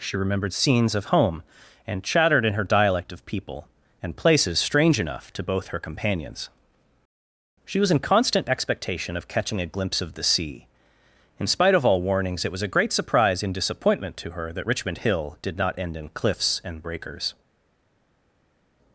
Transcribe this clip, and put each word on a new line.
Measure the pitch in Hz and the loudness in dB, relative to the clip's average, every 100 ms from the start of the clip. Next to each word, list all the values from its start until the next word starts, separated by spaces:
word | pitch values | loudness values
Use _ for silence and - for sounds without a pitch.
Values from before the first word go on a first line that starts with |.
She | - 98 | -4 -2
remembered | 98 101 95 | 0 0 -2
scenes | - - 120 113 | 0 2 4 4
of | 107 | 0
home, | - 175 104 82 - - - _ | 2 4 4 0 -12 -20 -20 _
and | - 98 | -8 -6
chattered | - 170 160 143 | 0 2 4 4
in | 110 | 4
her | 101 | 0
dialect | 95 104 104 90 - | 4 4 6 2 -4
of | 87 | -16
people | - 101 - 69 - _ _ _ | -8 -8 -8 -12 -14 _ _ _
and | 87 82 | -8 0
places | 165 151 95 82 | 4 4 2 0
strange | - 147 165 139 | 0 4 4 2
enough | 80 62 - | -2 -6 -10
to | - | -8
both | 92 95 - | -2 -2 -2
her | 85 | -8
companions. | - 76 107 92 65 - - _ _ _ _ _ _ _ _ _ _ _ | -8 -4 -2 -2 -6 -12 -16 _ _ _ _ _ _ _ _ _ _ _
She | - 196 | -4 0
was | 196 | 4
in | 147 | 2
constant | - 202 247 190 127 | 4 4 4 0 0
expectation | - - 117 - 87 - | -2 -2 -4 -4 -6 -4
of | 87 - | -6 -2
catching | 117 - 104 | -2 -2 -4
a | 87 | -4
glimpse | 98 92 - | -4 -2 -2
of | 85 | -6
the | 82 | -4
sea; | - - 78 60 _ _ _ _ _ _ _ _ | 0 0 -2 -10 _ _ _ _ _ _ _ _
in | |
spite | 101 - 185 | -4 2 4
of | 185 | 4
all | 123 92 | 4 4
warnings | 90 95 92 90 | 2 0 0 -2
it | 98 | -4
was | 92 | -4
a | 101 | -2
great | 170 220 | 0 0
surprise | - - 131 107 92 | -2 0 4 4 2
and | 101 | -2
disappointment | 92 - 85 202 208 92 - | -2 -4 0 0 0 -4 -10
to | - | -10
her | 82 82 | -8 -8
that | 87 | -6
Richmond | 92 127 98 85 | -4 -2 -4 -2
Hill | 117 90 73 - | 0 0 -2 -6
did | 98 87 | -8 -2
not | 92 - | -4 -2
end | 90 80 | -8 -8
in | 76 | -10
cliffs | - 113 90 - - | -2 -2 0 -2 -4
and | 95 82 | -8 -10
breakers. | 82 82 - 73 - - _ _ _ _ _ _ _ _ _ _ _ _ _ _ _ | -8 -8 -10 -8 -8 -10 _ _ _ _ _ _ _ _ _ _ _ _ _ _ _